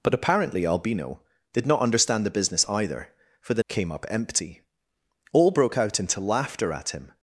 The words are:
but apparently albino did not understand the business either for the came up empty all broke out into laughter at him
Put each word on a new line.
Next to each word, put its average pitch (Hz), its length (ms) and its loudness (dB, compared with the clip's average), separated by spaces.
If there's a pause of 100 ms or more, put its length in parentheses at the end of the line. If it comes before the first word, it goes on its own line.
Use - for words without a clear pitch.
but 120 100 2
apparently 165 520 0
albino 85 560 -2 (320)
did 117 120 0
not 143 160 2
understand 113 440 2
the 101 60 0
business 92 360 0
either 95 420 -4 (320)
for - 120 -2
the 110 160 2
came 90 220 -2
up 76 180 -8
empty - 540 -4 (720)
all 170 180 6
broke 135 260 2
out 110 220 0
into 98 200 -2
laughter 104 540 -2
at - 180 -8
him 67 220 -14 (160)